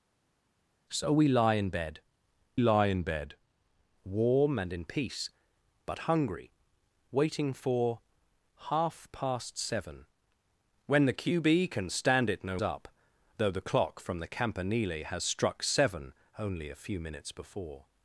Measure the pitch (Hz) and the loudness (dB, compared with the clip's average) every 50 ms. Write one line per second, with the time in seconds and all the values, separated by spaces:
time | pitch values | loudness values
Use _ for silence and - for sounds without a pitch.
0 | _ _ _ _ _ _ _ _ _ _ _ _ _ _ _ _ _ _ - - | _ _ _ _ _ _ _ _ _ _ _ _ _ _ _ _ _ _ -8 -4
1 | - 151 151 151 151 143 127 120 113 113 110 107 101 95 85 87 82 78 78 - | 0 2 6 6 6 6 6 6 6 4 4 4 0 0 -2 -4 -4 -6 -8 -14
2 | _ _ _ _ _ _ _ _ _ _ _ - 120 113 107 107 104 101 95 92 | _ _ _ _ _ _ _ _ _ _ _ 2 4 6 6 6 6 4 2 0
3 | 85 85 80 76 71 71 - _ _ _ _ _ _ _ _ _ _ _ _ _ | 0 -2 -2 -4 -6 -8 -14 _ _ _ _ _ _ _ _ _ _ _ _ _
4 | _ 95 95 107 113 120 127 135 147 147 143 107 92 87 90 87 85 - - 156 | _ -6 -2 0 2 4 4 4 4 2 2 -2 -2 -4 -6 -8 -8 -6 -4 -4
5 | 135 90 - - - - _ _ _ _ _ _ _ _ _ _ _ - 80 - | -4 -4 -6 -10 -10 -10 _ _ _ _ _ _ _ _ _ _ _ -8 -8 -6
6 | - - 165 160 147 110 87 64 62 - _ _ _ _ _ _ _ _ _ _ | -2 0 2 2 2 0 -4 -8 -12 -16 _ _ _ _ _ _ _ _ _ _
7 | _ _ - 131 151 160 - - 147 139 127 - - 135 123 123 120 120 117 - | _ _ 0 2 2 2 0 -2 -2 -2 -4 -2 -2 0 0 2 2 0 -2 -4
8 | _ _ _ _ _ _ _ _ _ _ _ _ - - 151 156 165 160 - - | _ _ _ _ _ _ _ _ _ _ _ _ -6 -2 0 0 0 0 -2 -8
9 | - - - - 135 131 127 120 - - _ - - - 120 104 - - 71 67 | -20 -20 -10 -6 -4 -2 -2 -4 -6 -10 _ -8 -6 -4 -4 -4 -4 -6 -16 -16
10 | 67 _ _ _ _ _ _ _ _ _ _ _ _ _ _ _ _ - 135 147 | -18 _ _ _ _ _ _ _ _ _ _ _ _ _ _ _ _ 2 4 4
11 | 143 131 117 - - 139 170 170 143 156 160 175 185 175 - 107 92 85 - - | 4 4 2 0 0 0 0 4 4 6 6 6 2 0 -2 -4 -4 -4 -6 0
12 | - 143 127 131 123 107 95 - - 92 95 90 104 92 76 69 _ - _ _ | 2 4 4 4 4 2 0 -2 -4 -6 -2 -2 -2 -2 -2 -6 _ -20 _ _
13 | _ _ _ _ _ _ _ - 110 101 90 95 - - - 127 98 - - - | _ _ _ _ _ _ _ 0 0 0 0 -2 -4 0 2 2 2 0 -4 -10
14 | - - 90 85 82 - - - 123 110 - - 90 95 110 120 110 92 82 78 | -8 -6 -6 -6 -6 -8 -4 -4 -4 -2 -2 -4 -4 -2 0 0 0 -2 -4 -6
15 | 76 - 92 87 - - - - 120 107 - - - - - - 143 117 92 80 | -6 -8 -6 -6 -4 -4 -2 0 0 -2 -2 -2 -6 -2 2 2 2 2 0 -6
16 | 69 65 - _ _ _ _ - 107 101 95 82 76 71 69 - - - 104 87 | -12 -12 -16 _ _ _ _ -8 -6 -6 -4 -6 -8 -10 -12 -12 -8 -6 -6 -6
17 | 82 80 76 71 - - - - 82 - - 104 92 76 69 67 - _ _ _ | -6 -8 -10 -10 -12 -14 -14 -14 -16 -12 -12 -12 -10 -10 -12 -16 -18 _ _ _